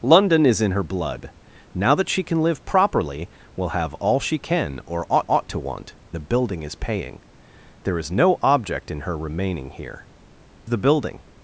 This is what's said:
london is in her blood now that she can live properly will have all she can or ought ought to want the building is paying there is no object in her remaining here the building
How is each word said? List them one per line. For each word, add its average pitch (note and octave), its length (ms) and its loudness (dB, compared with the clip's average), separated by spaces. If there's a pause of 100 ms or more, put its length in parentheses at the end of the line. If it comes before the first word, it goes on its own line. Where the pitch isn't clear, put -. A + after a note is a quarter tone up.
london D#3+ 460 6
is A2 140 4
in G#2 100 2
her F#2+ 120 0
blood D#2 480 -6 (420)
now G#2 220 2
that F#3 140 -2
she F#3+ 140 -2
can E3 180 0
live E3 240 0
properly F2+ 640 0 (260)
will F#2 140 -2
have D#2+ 260 -2
all A2+ 240 2
she D3+ 200 -4
can F#2 460 -2
or E2+ 240 -4
ought C#3+ 200 0
ought - 220 0
to - 100 -6
want C2 360 -8 (180)
the E2 80 -6
building G2+ 420 -2
is D2+ 120 -10
paying F#2 480 -6 (600)
there F2 160 0
is D#2 120 -6
no D#3 300 4
object A#2 520 0
in D2+ 80 -4
her E2 180 -4
remaining D#2 520 -4
here - 380 -14 (600)
the A2+ 100 0
building B2 460 0 (200)